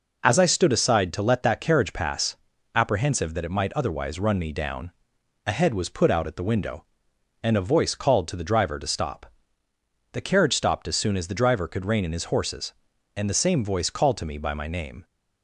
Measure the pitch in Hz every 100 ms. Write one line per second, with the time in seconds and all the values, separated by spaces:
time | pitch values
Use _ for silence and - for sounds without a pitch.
0 | _ _ 123 127 180 - - 113 - 113
1 | 92 92 104 123 120 107 - 156 107 -
2 | 80 71 - - _ _ _ 117 117 101
3 | 147 131 82 85 80 98 98 151 120 73
4 | 69 80 107 98 80 76 71 65 85 _
5 | _ _ _ _ - 107 170 101 85 -
6 | 160 85 78 - 92 117 65 - _ _
7 | _ _ _ _ 113 110 92 156 101 -
8 | - 117 85 90 82 110 92 73 69 -
9 | 76 - - _ _ _ _ _ _ _
10 | _ 127 - 190 160 - 101 78 - -
11 | 110 98 85 98 123 120 85 101 95 110
12 | 87 85 - 127 - - - _ _ _
13 | _ - 104 95 180 170 104 92 87 -
14 | 147 113 80 73 76 73 78 87 73 60
15 | - _ _ _